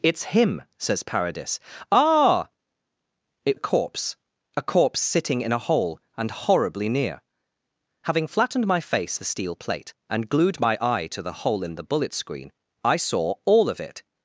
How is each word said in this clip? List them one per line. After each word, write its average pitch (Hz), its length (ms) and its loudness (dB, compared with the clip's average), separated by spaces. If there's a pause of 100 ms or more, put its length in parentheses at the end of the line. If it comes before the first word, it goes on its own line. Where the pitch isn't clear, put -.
"It's - 320 0
him," 165 300 4 (160)
says - 240 -2
Paradis. 87 560 -4 (320)
Ah! 262 580 4 (960)
It 139 140 0
a - 40 -2
corpse, - 600 -2 (400)
a - 40 -2
corpse - 380 2
sitting 147 420 0
in 113 120 -2
a 120 120 -4
hole, 92 360 0 (160)
and 110 140 -4
horribly 104 580 0
near 113 320 -2 (800)
Having 160 260 0
flattened 240 400 0
my 180 140 2
face - 380 -2
the 95 100 -8
steel 90 240 -4
plate - 400 -6 (160)
and 110 200 -2
glued 170 300 2
my 113 220 2
eye 113 240 0
to - 160 -8
the 82 220 -8
hole 107 180 0
in 82 140 -6
the 82 80 -10
bullet 147 280 -2
screen, 67 400 -8 (320)
I 127 120 4
saw 90 400 -2 (100)
all 202 240 6
of 90 100 -6
it. - 220 -12 (240)